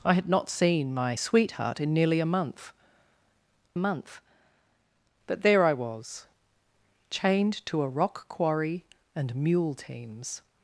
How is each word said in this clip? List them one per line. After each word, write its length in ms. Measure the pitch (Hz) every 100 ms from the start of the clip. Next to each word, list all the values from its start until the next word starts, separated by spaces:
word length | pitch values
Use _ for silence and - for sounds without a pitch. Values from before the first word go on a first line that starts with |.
I 100 | -
had 140 | 180 180
not 220 | 185 -
seen 460 | - 175 165 135
my 200 | 131 123
sweetheart 680 | 120 - 226 226 - 113 123
in 120 | 151
nearly 280 | 156 160 160
a 40 |
month 460 | 160 185 147 - - _ _ _ _ _ _ _ _ _ _ 175
month, 420 | 196 156 - - _ _ _ _ _ _ _ _ _ _ -
but 160 | -
there 220 | 208 202
I 80 | 170
was, 560 | 135 120 113 113 - - _ _ _ _ _ _ _ _
chained 560 | - 196 196 208 208 -
to 140 | 160
a 60 | 139
rock 400 | 131 190 - -
quarry 580 | - 160 156 156 175 _ _ _ 160
and 180 | 135
mule 400 | 120 151 175 160
teams. 680 | 135 - 123 117 110 123 - _ _